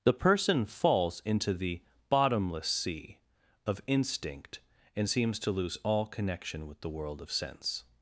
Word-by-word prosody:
The 125 - +7
person 190 - +5
falls 90 -5 +2
into 105 -2 +1
the. 90 -1 -4 0.3
bottomless 110 -13 +3
sea 80 -4 -2 0.4
of 105 -2 -2
instinct 135 - -1 0.4
and 105 -1 +1
seems 115 0 +2
to 105 -2 -1
lose 90 -3 -2
all 110 0 +2
connection 90 -7 -5
with 75 0 -15
the 85 - -6
world 75 -2 -7
of - - -12
sense. - - -2
100 Hz, 150 wpm, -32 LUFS, 85-115 Hz, 0.4 s, The